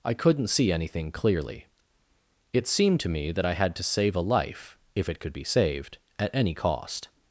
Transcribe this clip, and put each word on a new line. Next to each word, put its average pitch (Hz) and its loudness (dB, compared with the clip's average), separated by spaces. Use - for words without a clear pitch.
I 120 0
couldn't 147 2
see 107 2
anything 82 -2
clearly. 90 -2
It - 2
seemed 196 4
to 98 -2
me 78 -2
that 87 0
I 87 2
had 87 2
to - -8
save 104 2
a 90 2
life, - -2
if 95 0
it - -6
could 78 -8
be 82 -10
saved, 73 0
at 104 -2
any 110 2
cost. - -4